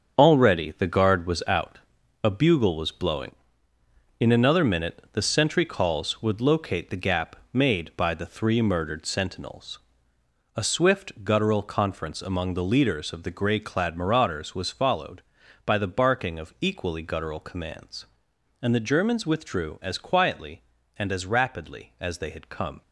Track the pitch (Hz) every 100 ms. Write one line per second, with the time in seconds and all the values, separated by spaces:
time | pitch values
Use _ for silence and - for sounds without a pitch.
0 | _ - 151 147 120 85 78 - 92 98
1 | 95 95 85 82 - 90 - - _ _
2 | _ _ 110 98 160 165 104 80 78 -
3 | 87 73 64 _ _ _ _ _ _ _
4 | _ _ 117 120 127 175 135 85 82 -
5 | _ - - - 156 - 165 - 90 76
6 | - - 110 107 127 160 - 87 - 95
7 | 95 85 80 - _ 120 139 95 80 -
8 | 87 82 85 - 110 113 110 87 78 78
9 | - - 92 - 71 - - - _ _
10 | _ _ _ _ _ - 107 - 175 196
11 | - - 98 107 107 104 95 - 101 -
12 | 78 - - 92 92 90 90 127 123 78
13 | - 85 87 - 101 107 - - 87 82
14 | 90 123 110 76 78 90 90 - 135 92
15 | 71 - _ _ - _ - 104 98 95
16 | 127 127 101 80 80 _ 180 - 92 80
17 | 80 82 80 76 - 90 80 - - -
18 | - _ _ _ _ _ 120 120 110 147
19 | 214 233 156 156 - 95 78 - 92 -
20 | - 180 180 - 76 80 _ _ _ -
21 | 98 95 92 117 127 - 73 62 - _
22 | 87 85 78 80 - - 82 - _